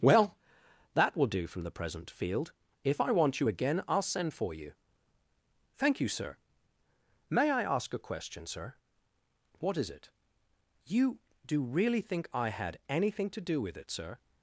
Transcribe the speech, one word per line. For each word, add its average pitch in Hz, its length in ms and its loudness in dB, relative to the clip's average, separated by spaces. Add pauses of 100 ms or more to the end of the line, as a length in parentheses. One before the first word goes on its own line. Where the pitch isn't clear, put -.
"Well, 185 340 8 (600)
that - 200 4
will 147 120 4
do 95 200 -2
from 90 160 -6
the 85 80 -4
present, 82 380 -6
Field. 101 420 -4 (320)
If 139 160 0
I 269 120 2
want 160 280 4
you 131 100 2
again 131 420 0
I'll 185 140 2
send 170 300 -4
for 92 200 -4
you." 78 200 -10 (1000)
"Thank 277 240 0
you, 117 100 0
sir. - 280 -6 (920)
May 285 200 4
I 254 120 0
ask 135 320 -2
a 117 40 -4
question, - 480 -8
sir?" 92 280 -10 (840)
"What 180 180 -2
is 101 140 -2
it?" - 200 -18 (720)
"You 240 360 0 (260)
do 151 160 0
really 196 400 0
think 170 320 -4
I 120 160 0
had 92 280 -4 (100)
anything 196 420 0
to 214 100 -8
do 165 220 -2
with 90 140 -4
it, - 140 -14
sir?" - 280 -8 (240)